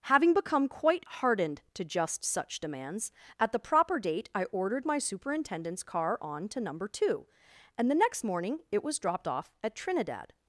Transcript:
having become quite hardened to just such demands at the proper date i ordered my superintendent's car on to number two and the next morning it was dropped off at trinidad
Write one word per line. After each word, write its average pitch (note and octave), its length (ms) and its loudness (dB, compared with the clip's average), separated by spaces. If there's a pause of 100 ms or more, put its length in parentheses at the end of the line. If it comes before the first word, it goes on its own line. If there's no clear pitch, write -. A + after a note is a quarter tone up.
having C#4+ 280 6
become D4 340 4
quite D#4+ 380 2
hardened F#3+ 560 0 (140)
to F#3 100 -6
just - 400 -2
such - 340 -4
demands D3+ 520 -6 (280)
at A3 120 4
the A#3 80 0
proper E4 400 4
date F3+ 340 -2
i G#3 120 0
ordered G#3+ 400 -2
my D4+ 120 0
superintendent's G3 880 -4
car E3+ 380 -2
on D3+ 280 -6
to C4 120 -4
number E3+ 260 -4
two A3+ 400 0 (500)
and A#3+ 120 2
the C#4+ 60 4
next G#4 300 2
morning G3 360 -4 (120)
it G3+ 100 0
was G3+ 180 -4
dropped F3+ 280 -2
off C#3 240 -4 (100)
at A3+ 140 -4
trinidad G#3+ 560 -4 (160)